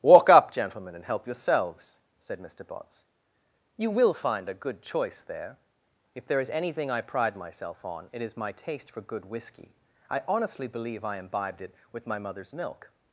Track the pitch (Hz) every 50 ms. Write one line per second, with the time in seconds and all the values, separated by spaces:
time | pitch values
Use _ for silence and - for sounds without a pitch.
0 | - 139 180 170 - - 175 151 - - - 127 110 92 - 107 92 90 85 87
1 | - - 117 101 - 123 123 - - - 160 123 95 87 78 78 - - - _
2 | _ _ _ _ - - 104 87 92 82 - - - - - - - _ - -
3 | - _ _ _ _ _ _ _ _ _ _ _ _ _ _ - 220 226 202 233
4 | 254 208 160 - - 131 110 101 92 95 95 98 - 139 110 90 - - - 160
5 | 123 95 - - - - 85 78 85 98 123 _ _ _ _ _ _ _ _ _
6 | _ _ _ 123 - - 147 135 131 120 - 156 170 175 147 156 147 135 123 117
7 | 107 - - 131 117 110 101 98 87 85 - - 95 85 85 - - 92 85 82
8 | 87 - - 120 117 110 - 117 110 104 98 - - 170 151 131 - - - 113
9 | 98 - 113 104 92 95 110 117 - - - - - - - _ _ _ _ _
10 | _ - 135 135 - - 196 226 233 190 - - 135 120 - 117 113 120 113 104
11 | 104 107 101 98 92 95 - 101 98 98 92 92 95 92 - _ _ _ - 117
12 | - 113 107 104 101 98 92 98 92 - - 160 175 101 - - - - _ _
13 | _ _